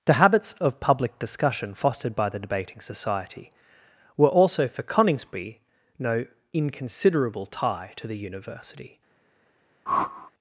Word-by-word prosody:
The - - +8
habits 205 +3 +6
of 140 -1 -1
public 130 -5 +1
discussion 100 - -2
fostered 125 -2 -1
by 105 -1 +1
the 105 - -8
Debating 100 -2 -6
Society - - -6 0.6
were 145 -1 +7
also 185 +3 +5
for - - -7
Coningsby 120 - 0 0.4
no 120 -1 -1 0.3
Inconsiderable 140 - 0
tie - - -4
to - - -9
the 110 -1 -7
University. 95 -1 -12
125 Hz, 115 wpm, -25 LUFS, 105-150 Hz, 0.6 s, The